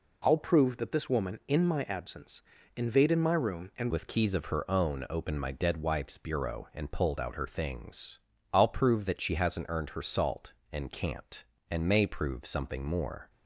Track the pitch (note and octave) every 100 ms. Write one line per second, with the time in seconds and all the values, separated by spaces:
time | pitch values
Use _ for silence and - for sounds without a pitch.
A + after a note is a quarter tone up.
0 | _ _ - D#3 - E3 C3 A#2+ A#2 D#3
1 | - B2 F#2 G#2+ - D3 F3 D#3 C3 F#2+
2 | F#2 - - - _ - _ - A#2+ A#2
3 | D3+ E3 D#3+ E3+ A#2 F2 F2+ - A#2+ D#2+
4 | - A#2 G#2+ F#2 - D#2 - F#2+ E2 C#2
5 | B1+ E2 D#2 D2+ C2+ C2+ F2 E2 D#2 D#2
6 | C#2 - D#2+ D2+ B1 A1+ A1 - D2 -
7 | F2 C#2 B1 G#1+ C#2 - D2 B1 - -
8 | - - _ _ _ F#2 A2+ - B2+ A2+
9 | G2 F2+ - D#2 F2 E2+ - E2 D2+ -
10 | - - D2+ - - _ _ D2+ C#2 -
11 | E2 C#2 _ - - _ _ E2+ E2 G#2+
12 | G#2 - D2 B1+ - - C#2 C2+ C#2+ F2
13 | C2 - - _